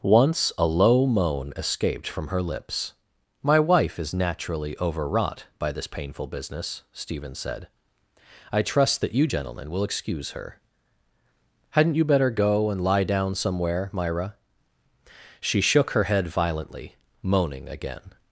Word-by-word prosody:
Once 120 +11 +6
a 85 - +3
low 110 +11 +5
moan 80 - 0
escaped - - -1
from 75 - -6
her 90 -1 -1
lips. 85 -3 -4 0.5
"My 150 +2 +6
wife 160 - +3
is 80 +1 -4
naturally 85 -4 -3
overwrought 80 -4 -2
by - - -2
this - - -5
painful 70 -1 -8
business," - - -6
Stephen 70 -2 -8
said. - - -6 0.8
"I 105 0 +2
trust 140 +4 +3
that - - -1
you 145 +7 +3
gentlemen 70 - -5
will 95 +3 -2
excuse 80 -8 -3
her... - - -12 1.1
Hadn't 155 0 +4
you 160 - +4
better 140 -4 +4
go 105 -1 +2
and 100 -3 -3
lie 95 +2 +3
down 95 0 0
somewhere, 90 0 -1
Myra?" 90 +1 -3 1.0
She 100 - +1
shook 140 +9 +5
her 105 -4 +3
head 100 -3 +1
violently, 85 -2 -3 0.3
moaning 85 -9 0
again. - - -10
95 Hz, 140 wpm, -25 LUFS, 85-110 Hz, 1.1 s, Once